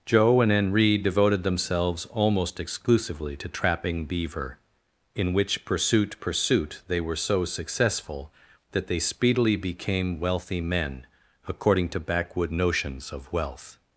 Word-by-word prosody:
Joe 115 +2 +6
and 110 -3 +4
Henri 105 +1 +4
devoted 100 -1 +3
themselves 90 -2 -1
almost 100 -5 0
exclusively 85 -5 -1
to - - -9
trapping 85 -1 -1
beaver, 85 -1 -5 0.6
in 90 0 -1
which 100 +1 0
pursuit 105 -2 +2
pursuit - - 0
they 85 -1 -1
were 80 -1 -4
so 90 +2 +1
successful 75 -2 -2 0.4
that - - -2
they 85 - -1
speedily 120 +5 +3
became 90 -2 -3
wealthy 90 0 -2
men, 75 -7 -3 0.4
according 95 -5 +2
to - - -4
backwood 85 +1 -2
notions 80 -6 -1
of - - -12
wealth. - - -6
90 Hz, 130 wpm, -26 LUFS, 85-100 Hz, 0.6 s, Joe